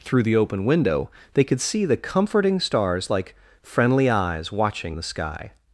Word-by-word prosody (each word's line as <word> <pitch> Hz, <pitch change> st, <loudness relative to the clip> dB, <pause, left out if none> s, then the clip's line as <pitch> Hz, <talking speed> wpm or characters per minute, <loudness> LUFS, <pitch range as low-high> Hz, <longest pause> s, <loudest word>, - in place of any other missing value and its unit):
Through 130 Hz, -2 st, +1 dB
the 110 Hz, 0 st, +2 dB
open 105 Hz, -3 st, +1 dB
window 155 Hz, +4 st, +2 dB, 0.2 s
they 140 Hz, -, +5 dB
could 135 Hz, -1 st, -1 dB
see 210 Hz, +7 st, 0 dB
the -, -, +2 dB
comforting 195 Hz, 0 st, +1 dB
stars 95 Hz, -, 0 dB
like 95 Hz, -1 st, -3 dB, 0.3 s
friendly 130 Hz, +2 st, +3 dB
eyes 90 Hz, -7 st, -1 dB
watching 105 Hz, -6 st, -3 dB
the 80 Hz, -, -10 dB
sky. -, -, -7 dB
115 Hz, 165 wpm, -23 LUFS, 95-145 Hz, 0.3 s, they